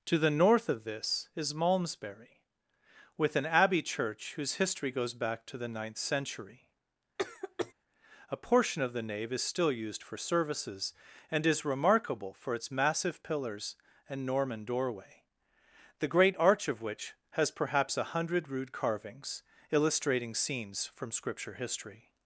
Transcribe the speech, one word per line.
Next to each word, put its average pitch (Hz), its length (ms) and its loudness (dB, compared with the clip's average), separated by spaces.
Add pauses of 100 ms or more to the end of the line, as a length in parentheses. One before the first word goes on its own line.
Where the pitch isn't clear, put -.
To 170 120 2
the 151 140 4
north 190 360 6
of 113 160 -2
this 107 520 -4
is 147 200 -4
Malmesbury, 160 840 -2 (760)
with 151 180 2
an 139 100 2
abbey 170 360 6
church - 520 -4
whose 143 220 -4
history 180 360 0
goes 120 220 -2
back 117 320 -4
to - 120 -12
the 120 120 -4
Ninth 110 300 -6
Century. 127 720 -6 (1600)
A 135 60 -2
portion 226 460 2
of 123 100 -2
the 120 100 -2
nave 110 300 -4
is 123 100 -2
still 170 280 2
used 110 320 -4
for - 140 -10
services 147 760 -2 (380)
and 156 160 0
is 156 180 2
remarkable 139 680 2
for - 180 -6
its - 180 -4
massive 147 520 0
pillars 123 540 -6 (320)
and 135 180 -6
Norman 131 380 -2
doorway, 120 580 -4 (800)
the 151 80 0
great 185 280 6
arch 185 320 6
of 113 140 -4
which - 320 -6 (160)
has 151 200 2
perhaps 139 460 0
a 117 140 -2
hundred 165 380 -2
rude 131 240 -6
carvings 117 680 -4 (280)
illustrating 135 640 2
scenes 110 500 -4
from - 260 -10
scripture - 440 -6
history. 113 560 -8 (160)